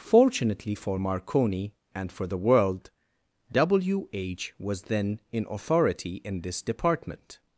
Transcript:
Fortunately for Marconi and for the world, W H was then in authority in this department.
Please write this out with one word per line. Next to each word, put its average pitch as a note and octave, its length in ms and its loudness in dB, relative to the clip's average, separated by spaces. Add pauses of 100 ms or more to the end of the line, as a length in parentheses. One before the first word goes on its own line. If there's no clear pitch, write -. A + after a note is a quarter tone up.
Fortunately B2+ 720 4
for F#2+ 240 -4
Marconi F#2+ 760 0 (180)
and F#2+ 180 -6
for - 140 -6
the F#2 120 -6
world, G2 520 2 (640)
W F#3+ 600 0
H F#2 460 -6
was G2 260 -6
then G#2 360 -2 (120)
in A2+ 160 -2
authority G#2 760 0
in G2 180 -6
this F2+ 220 -8
department. - 760 -4 (180)